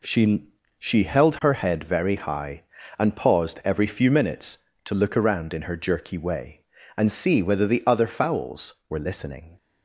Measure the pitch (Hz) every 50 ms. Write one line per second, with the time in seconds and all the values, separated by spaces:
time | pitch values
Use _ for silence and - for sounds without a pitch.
0 | - - - 117 113 107 104 104 - _ _ _ _ _ _ _ - - - 110
1 | 95 - - 135 151 160 151 - - 143 135 - - 92 85 80 76 82 90 82
2 | 87 98 101 95 - 85 73 73 73 71 71 - _ _ _ - - - - -
3 | 107 107 - - - 135 101 87 85 82 - - - 98 92 101 104 101 - -
4 | - 127 139 151 123 85 - - - - - - _ _ _ _ _ - 104 95
5 | 101 101 - 120 107 110 101 85 80 80 82 80 78 - 85 80 - 95 87 80
6 | - - 95 85 78 90 85 71 62 71 - _ _ _ _ - - - - -
7 | 107 107 - - - 190 170 113 87 92 101 95 104 101 117 - - 123 123 110
8 | 113 107 - - 139 160 156 92 64 65 64 - - - - _ _ _ 80 78
9 | 73 85 - - - 71 69 65 78 82 85 _ _ _ _ _